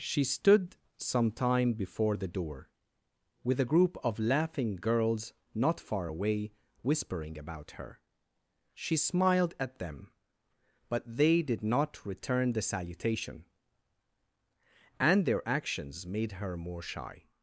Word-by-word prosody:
She 145 - +1
stood 185 +8 +5 0.2
some 115 -3 +1
time 125 +1 +2
before 105 0 -1
the 95 - -4
door, 85 -7 -7 0.7
with 130 +1 +1
a 135 - +4
group 175 +7 +4
of 120 -4 0
laughing 130 -1 +1
girls 115 +3 0 0.2
not 140 +10 +1
far 95 -5 -4
away 105 +6 -2 0.3
whispering 90 - -2
about 75 0 -10
her. - - -13 0.7
She 160 - -2
smiled 180 +2 +3
at 130 -1 -5
them; 75 -6 -9 0.7
but 120 0 -2
they 150 +8 +4
did 125 -8 -2
not 125 +8 0
return 125 +5 0
the 110 - -1
salutation, 90 0 -3 1.6
and 185 +4 +6
their - - 0
actions 80 +6 -3
made 105 +3 -3
her 95 -2 -6
more 85 0 -8
shy. - - -9
115 Hz, 125 wpm, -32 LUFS, 95-140 Hz, 1.6 s, and